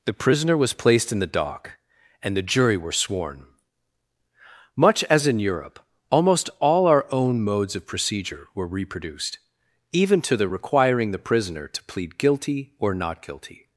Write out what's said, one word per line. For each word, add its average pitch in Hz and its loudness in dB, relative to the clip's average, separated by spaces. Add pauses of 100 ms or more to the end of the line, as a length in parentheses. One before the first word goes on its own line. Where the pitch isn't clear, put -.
The 107 -2
prisoner 160 2
was 135 2
placed 120 2
in 107 -2
the 95 -2
dock, - -6 (500)
and 98 -4
the 98 0
jury 117 2
were 82 -6
sworn 73 -6 (1300)
much 190 4
as 151 4
in 120 2
Europe; 95 -4 (300)
almost 170 4 (100)
all 170 4
our 147 4
own 127 0
modes 101 0
of 90 -8
procedure 90 -6
were 92 -6
reproduced, 87 -8 (520)
even 190 2
to 123 0
the 101 0
requiring 120 0
the 95 -6
prisoner 90 -2
to - -12
plead 85 -8
guilty 143 -2
or 101 0
not 85 -6
guilty. - -16 (100)